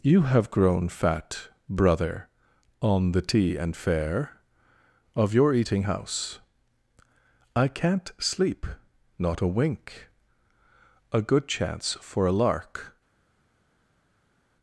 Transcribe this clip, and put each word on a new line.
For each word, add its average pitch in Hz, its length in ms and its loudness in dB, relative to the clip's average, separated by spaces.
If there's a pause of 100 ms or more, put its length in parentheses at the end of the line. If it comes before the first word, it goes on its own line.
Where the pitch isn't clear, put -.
You 170 200 6
have 127 260 2
grown 90 400 2
fat, - 600 -4 (200)
brother, 90 580 2 (540)
on 95 300 2
the 90 100 2
tea 90 340 2
and 80 220 -6
fare 85 640 -4 (760)
of 107 160 2
your 135 220 4
eating 107 300 0
house. - 580 -6 (1120)
I 127 140 2
can't 180 500 -2
sleep, - 480 -4 (540)
not 85 220 -2
a 95 60 0
wink. 107 600 -4 (1000)
A 113 100 0
good 135 280 0
chance - 460 -6
for - 320 -2
a 90 40 2
lark." 98 640 -2 (1700)